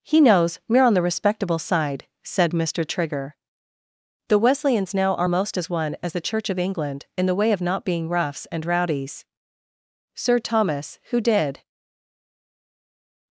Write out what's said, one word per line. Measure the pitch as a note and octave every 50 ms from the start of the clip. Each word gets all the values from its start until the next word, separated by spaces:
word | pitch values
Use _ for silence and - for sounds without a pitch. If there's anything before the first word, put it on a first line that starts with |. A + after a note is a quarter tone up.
| _
"He | - D4+ D#4+
knows | D4+ B3 G3+ F3+ E3+ E3+ - - _
we're | - A3 B3+ C4
on | A#3+ G#3+
the | F#3 E3+
respectable | F3 - - - G#3 G#3+ _ G3 E3+ E3+ D#3+
side," | - - F#3+ E3 D3+ C#3+ C#3 C3+ - _ _ _ _
said | - - - F3 E3 E3+
Mister | E3 E3 D#3 - - D#3+
Trigger. | - - - E3+ D3+ D3+ C#3 C3+ C#3+ - _ _ _ _ _ _ _ _ _ _ _ _ _ _ _ _ _ _ _
"The | G#3+ G#3
Wesleyans | G#3+ B3 C#4+ - - C#4+ B3+ G#3 F#3+ - -
now | F#3+ F#3+ F#3+ F#3
are | - F3+
most | F3 F3 F3+ G3+ - -
as | F#3+ E3 -
one | F3 E3 D#3+ D3+ D3+ -
as | - F3
the | - F3
Church | - - - A3 - -
of | F#3 F#3
England, | F3+ F#3+ F#3+ E3+ D3+ C#3+ C3+ C#3 - _ _
in | - F#3
the | F#3 F3+
way | F#3+ G#3 A3+
of | G#3+ E3+
not | F3 F3 F#3 F#3+
being | - - F3 E3+ E3
roughs | D#3+ F3 F3 D#3+ C#3+ C#3 - - -
and | E3+ D#3+
rowdies." | D#3 E3+ F3 F3 F3 E3 D3+ C#3 C3+ C3 - - - _ _ _ _ _ _ _ _ _ _ _ _ _ _ _ _ _ _
Sir | - - - A#3+ A#3+
Thomas, | - - A3+ A3 G#3+ F3+ D3 C#3+ D3+ - - _ _
who | - - A#3+
did | G#3 A#3 A3 G3+ D#3 C#3 C#3 - _ _ _ _ _ _ _ _ _ _ _ _ _ _ _ _ _ _ _ _ _ _ _ _ _ _ _ _ _ _ _ _ _ _ _